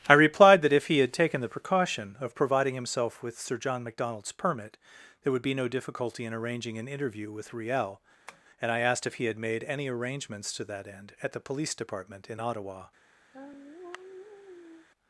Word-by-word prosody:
I 145 - +12
replied 155 +5 +10
that 145 -1 +4
if 145 - +5
he 160 - +3
had 130 -3 +4
taken 160 -4 +2
the 115 - -4
precaution 175 - -1
of 125 -3 -7
providing 135 -1 +2
himself 120 -1 -4
with 120 -2 -9
Sir - - -5
John 125 0 -4
Macdonald's 115 -2 -6
permit - - -4 0.4
there 140 - 0
would 130 -2 -1
be 135 - 0
no 130 -2 -2
difficulty 125 -2 -6
in 115 - -8
arranging 115 0 -6
an 115 - -9
interview 125 -7 -7
with 105 +2 -13
Riel, 115 -4 -4 0.6
and 115 - -1
I 115 - 0
asked 120 0 +1
if - - -5
he 125 - -2
had 110 -1 -2
made 115 0 -4
any 145 -1 -4
arrangements 125 -4 -6
to - - -7
that 100 -1 -11
end 100 0 -18
at - - -5
the - - -7
Police 145 +2 -4
Department 100 -3 -11
in 115 -1 -10
Ottawa. 100 -5 -7
120 Hz, 185 wpm, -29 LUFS, 110-135 Hz, 0.6 s, I